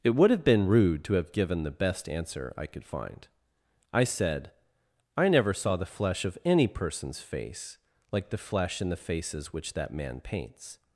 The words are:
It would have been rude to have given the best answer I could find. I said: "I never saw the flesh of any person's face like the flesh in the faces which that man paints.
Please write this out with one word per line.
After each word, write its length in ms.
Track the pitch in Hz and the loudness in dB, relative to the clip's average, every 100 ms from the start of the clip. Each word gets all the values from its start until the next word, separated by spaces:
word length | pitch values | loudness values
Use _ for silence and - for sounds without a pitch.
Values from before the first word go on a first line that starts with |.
It 80 | 123 | 4
would 200 | 123 208 | 6 6
have 120 | 233 | 6
been 240 | 151 110 95 | 6 6 6
rude 360 | 113 95 78 | 6 6 2
to 80 | - | 0
have 180 | 95 80 | 0 0
given 320 | 107 90 85 | -2 0 0
the 80 | 78 | -4
best 380 | 71 95 90 - | -2 -2 -2 -6
answer 440 | 80 82 - 64 - | -6 -6 -8 -8 -8
I 80 | |
could 200 | 76 - | -10 -12
find. 420 | - 73 50 - - _ _ _ _ _ _ | -10 -8 -8 -14 -20 _ _ _ _ _ _
I 100 | 120 | 0
said: 480 | 127 - 90 73 - _ _ _ _ _ _ | 0 0 -2 -2 -8 _ _ _ _ _ _
"I 140 | - 190 | 0 4
never 240 | 156 101 | 4 4
saw 220 | 95 107 | 0 -2
the 100 | 90 | -2
flesh 400 | 92 - 98 92 | -4 -2 -2 -2
of 120 | 98 - | -6 -4
any 240 | 175 180 117 | 2 4 2
person's 540 | - 85 - 67 - | 0 -6 -6 -10 -12
face 560 | - 69 55 - - - _ _ _ | -10 -8 -8 -12 -16 -18 _ _ _
like 180 | 104 - | -6 -4
the 80 | 107 | -10
flesh 440 | - 101 87 - | -4 -2 -2 -2
in 80 | 92 | -4
the 80 | 85 | -4
faces 560 | - 82 - 80 71 | -4 -6 -4 -10 -8
which 200 | 80 - | -10 -8
that 200 | 80 73 | -8 -6
man 260 | 73 69 64 | -6 -8 -8
paints. 600 | - 101 60 - - - _ | -8 -8 -8 -16 -20 -20 _